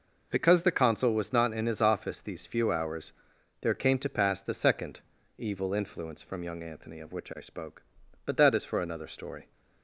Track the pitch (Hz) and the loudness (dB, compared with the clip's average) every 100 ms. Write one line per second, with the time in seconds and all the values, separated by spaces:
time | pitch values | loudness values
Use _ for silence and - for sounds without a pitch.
0 | _ _ _ - - 175 - - 127 110 | _ _ _ 2 6 6 4 4 2 4
1 | 123 110 101 123 120 110 113 107 110 104 | 2 2 2 2 2 0 -2 4 4 4
2 | 98 80 - 90 - 117 113 82 80 80 | -2 -6 -8 -8 -4 0 2 0 -2 -6
3 | - _ _ _ _ _ 117 104 135 135 | -10 _ _ _ _ _ -2 0 0 0
4 | 139 - 98 92 - - 143 - 80 - | -2 0 0 0 -4 2 2 2 -6 -10
5 | _ _ _ - 117 95 95 104 101 - | _ _ _ -10 -6 -4 -2 -2 -4 -6
6 | 80 78 - 92 87 85 82 78 90 80 | -8 -10 -10 -8 -6 -8 -10 -12 -14 -14
7 | 78 90 - 73 - - 80 - _ - | -8 -8 -8 -12 -10 -10 -10 -12 _ -20
8 | - - - 135 147 110 - 104 85 82 | -20 -10 -4 4 4 4 -2 -2 -2 -6
9 | 78 - 85 76 - _ _ _ | -8 -10 -10 -10 -14 _ _ _